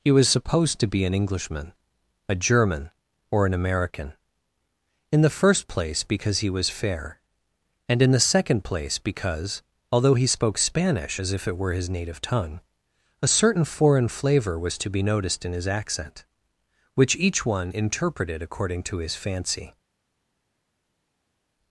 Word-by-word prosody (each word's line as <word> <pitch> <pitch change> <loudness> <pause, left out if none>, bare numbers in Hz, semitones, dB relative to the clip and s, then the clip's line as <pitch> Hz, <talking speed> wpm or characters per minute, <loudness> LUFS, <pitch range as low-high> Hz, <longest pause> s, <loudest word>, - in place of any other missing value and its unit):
He 145 - +4
was 135 -2 +7
supposed 150 +6 +2
to 120 - +2
be 95 -1 -1
an 90 - -1
Englishman, 90 -5 -4 0.5
a - - 0
German, 95 - +2 0.4
or 105 -2 +2
an 95 - 0
American; 90 -4 -3 1.0
in 150 - +5
the 155 - +6
first 195 +5 +3
place, 80 -5 -3
because 105 -2 -1
he 105 -3 -1
was 95 -1 0
fair, - - -6 0.7
and 120 +1 +2
in 130 - +7
the 130 -1 +6
second 185 - +3
place, 85 -8 -4
because, 80 +6 -5 0.3
although 135 +3 +5
he 130 +1 +2
spoke 115 -4 +1
Spanish 165 - 0
as 95 0 -3
if 95 -2 -5
it 90 - -4
were 95 -2 -2
his 90 0 -4
native 85 -2 -8
tongue, 90 -9 -4 0.6
a - - +2
certain 215 -7 +5
foreign 140 -5 +3
flavor 135 - 0
was 85 0 -4
to 105 - -5
be 100 0 -2
noticed 100 -4 -1
in 90 - -6
his 90 +2 -6
accent, 105 +2 -5 0.7
which 130 -1 +4
each 185 -6 +1
one 95 -5 -2
interpreted 105 - -3
according 90 +1 -6
to 95 -1 -6
his 80 0 -4
fancy. 95 -3 -5
100 Hz, 155 wpm, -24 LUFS, 90-130 Hz, 1.0 s, was